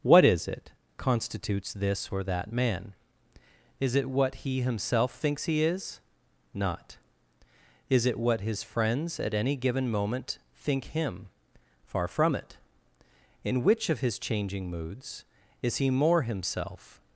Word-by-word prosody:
What - - +11
is - - +5
it - - -7 0.3
constitutes 105 -5 -1
this 100 -1 -1
or 95 0 -2
that 95 +2 -3
man? 110 -5 -1 0.9
Is 135 -2 +1
it 135 -1 +2
what 135 0 +2
he 130 -2 -2
himself 125 0 +1
thinks 145 -1 -2
he 155 -1 +2
is? 175 +4 -1 0.5
not. - - -4 0.9
Is 125 -2 +4
it 125 -2 +1
what 115 -2 +2
his 110 0 -2
friends 115 +8 -1
at 105 - -2
any 115 +7 +1
given 130 0 0
moment 110 +4 -2 0.2
think 135 - -1
him? 160 -4 -4 0.6
Far - - -2
from - - +3
it. - - -9 0.9
In 125 -1 0
which 220 -1 +4
of 150 -6 +1
his 120 -6 0
changing 100 -3 -3
moods 85 +8 -8 0.4
is 120 - 0
he 135 -1 +2
more 155 +5 +5
himself? 100 -6 -5
120 Hz, 145 wpm, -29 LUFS, 105-135 Hz, 0.9 s, What